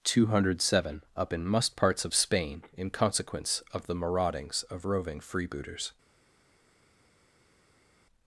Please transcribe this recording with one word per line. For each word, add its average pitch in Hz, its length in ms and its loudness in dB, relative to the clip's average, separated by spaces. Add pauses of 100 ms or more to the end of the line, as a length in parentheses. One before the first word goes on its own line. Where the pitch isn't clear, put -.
Two 117 220 6
hundred 98 380 4
seven 80 400 0 (120)
up 90 160 -2
in 85 140 -4
must 107 300 2
parts - 300 2
of 85 100 -6
Spain 82 480 0 (100)
in 95 160 -6
consequence - 720 -2 (100)
of - 140 -8
the 87 80 -4
maraudings 87 680 -2
of 95 240 -8
roving 87 340 -2
freebooters. 85 720 -6 (2250)